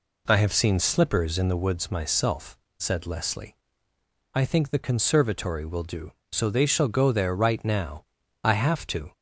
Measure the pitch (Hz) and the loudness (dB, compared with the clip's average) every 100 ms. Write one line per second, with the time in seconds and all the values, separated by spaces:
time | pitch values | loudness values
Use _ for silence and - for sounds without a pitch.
0 | _ _ - 104 104 - 110 92 - - | _ _ 2 4 4 2 2 2 2 2
1 | 170 95 82 85 92 87 95 87 - 90 | 2 2 0 0 0 2 0 -2 -4 -6
2 | 78 - 127 76 - - _ _ - 90 | -2 -2 -2 -4 -10 -20 _ _ -4 -4
3 | 85 80 - - - _ _ _ _ _ | -4 -6 -6 -8 -12 _ _ _ _ _
4 | _ _ _ 139 135 165 147 - - 120 | _ _ _ -2 0 0 0 -2 -2 -2
5 | - 156 120 101 95 80 80 85 85 85 | 2 2 2 -2 -4 -4 -4 -6 -4 -8
6 | 98 _ _ - 110 117 143 - 139 113 | -10 _ _ -2 0 2 2 2 2 2
7 | 135 110 92 92 113 113 107 107 78 73 | 2 2 0 2 0 2 0 0 -2 -10
8 | _ _ _ _ 117 104 131 165 - - | _ _ _ _ 2 2 2 0 -4 -8
9 | 78 _ | -8 _